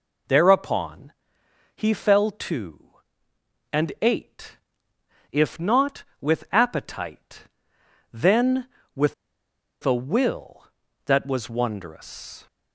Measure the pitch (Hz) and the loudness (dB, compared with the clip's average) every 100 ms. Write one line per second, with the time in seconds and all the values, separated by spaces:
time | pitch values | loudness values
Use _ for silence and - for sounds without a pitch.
0 | _ _ _ 135 180 190 - 104 80 76 | _ _ _ 4 6 4 2 -4 -4 -12
1 | 143 _ _ _ _ _ _ _ 214 214 | -20 _ _ _ _ _ _ _ -2 0
2 | - 202 208 202 - 143 92 73 - _ | 4 4 2 -6 -6 -6 -6 -14 -20 _
3 | _ _ _ _ _ _ _ 147 160 - | _ _ _ _ _ _ _ -2 -2 0
4 | 226 214 - - - - _ _ _ _ | 0 0 -6 -20 -20 -20 _ _ _ _
5 | _ _ _ 143 151 - 175 247 277 - | _ _ _ 0 0 0 0 2 0 -6
6 | - _ 139 156 - 196 247 147 - - | -20 _ -2 -2 2 2 2 -2 -8 -10
7 | 87 - _ - - _ _ _ _ _ | -10 -10 _ -20 -20 _ _ _ _ _
8 | _ 113 160 220 254 262 254 _ _ 135 | _ 0 2 4 2 -2 -4 _ _ -2
9 | 143 - _ _ _ _ _ _ 139 123 | -2 -2 _ _ _ _ _ _ -2 0
10 | 131 214 254 85 - - _ _ _ _ | 0 0 0 -4 -12 -20 _ _ _ _
11 | - 139 139 127 - 117 120 104 87 78 | 2 2 2 -4 -4 -2 -2 -4 -10 -16
12 | - - - - _ _ _ | -18 -18 -18 -20 _ _ _